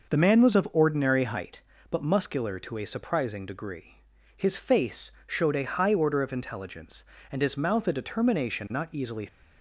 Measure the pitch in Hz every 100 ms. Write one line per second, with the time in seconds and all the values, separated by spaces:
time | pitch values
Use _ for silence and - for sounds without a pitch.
0 | _ 147 180 226 247 202 156 165 156 151
1 | 135 131 123 104 - - _ - - 170
2 | 147 196 - 139 110 92 - 110 101 -
3 | - 165 127 101 95 95 104 85 - _
4 | _ _ _ _ 196 - - 240 120 -
5 | - - - - 160 139 135 - 196 208
6 | 151 143 135 127 - 107 95 82 80 -
7 | - - - 135 139 - 160 226 202 139
8 | - - 247 190 120 - 101 127 160 147
9 | 120 110 101 _ _ _